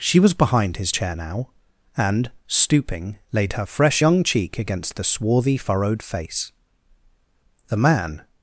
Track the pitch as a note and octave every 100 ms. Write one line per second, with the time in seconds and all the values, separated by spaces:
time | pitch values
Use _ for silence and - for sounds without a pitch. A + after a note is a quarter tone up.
0 | - F3 G3 - D#3 A#2+ G2+ E2+ F#2 -
1 | F#2 E2 D#2+ G2 B2+ _ _ _ _ -
2 | C#3+ G#2 B2+ - - - - D3 - E2+
3 | F#2 G#2 _ A2 G2 - G2 - D3 -
4 | D#3 F3+ F3 A#2+ F2 - G2+ F#2 - -
5 | G2 - A2 B2 B2+ C3+ - F#2+ G2+ A2
6 | - F2+ D#2 - - _ _ _ _ _
7 | _ _ _ _ _ _ _ G#2 C#3 C#3
8 | E2 D#2 _ _